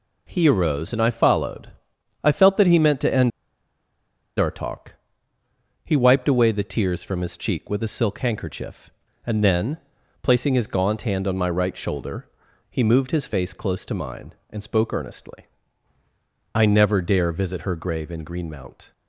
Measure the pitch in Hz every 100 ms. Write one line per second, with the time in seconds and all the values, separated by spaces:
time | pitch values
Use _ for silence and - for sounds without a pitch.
0 | _ _ - 175 160 101 85 73 82 110
1 | 113 - 143 90 64 - - - _ _
2 | _ _ 151 - 196 196 180 170 156 143
3 | 143 127 127 _ _ _ _ _ _ _
4 | _ _ _ - 82 - 64 52 - -
5 | _ _ _ _ _ _ _ _ - 143
6 | 123 131 - 123 113 104 101 - 95 90
7 | - 90 87 - - 85 - 101 110 -
8 | 107 - 123 107 80 - - - - _
9 | _ _ - 107 104 87 107 156 _ _
10 | _ _ - 123 143 127 107 95 95 107
11 | 117 95 98 92 90 87 92 - - 73
12 | 69 92 - _ _ _ _ - 110 127
13 | 131 160 - 98 90 - 101 92 - 101
14 | 69 55 57 - _ 107 - 110 113 98
15 | 65 - - - _ _ _ _ _ _
16 | _ _ _ _ _ 110 107 104 104 101
17 | 87 95 85 82 92 87 101 85 90 80
18 | 78 82 78 87 82 73 65 - - _